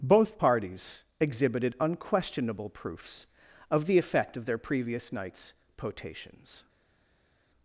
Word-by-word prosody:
Both 215 +8 +7
parties 95 - +2 0.2
exhibited 125 -4 +2
unquestionable 155 - 0
proofs - - -7 0.4
of 150 0 +3
the 185 -3 +7
effect 160 - +1
of 120 - -7
their 115 - -1
previous 120 -3 -3
night's 95 -2 -8 0.2
potations. - - -10
125 Hz, 100 wpm, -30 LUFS, 115-155 Hz, 0.4 s, Both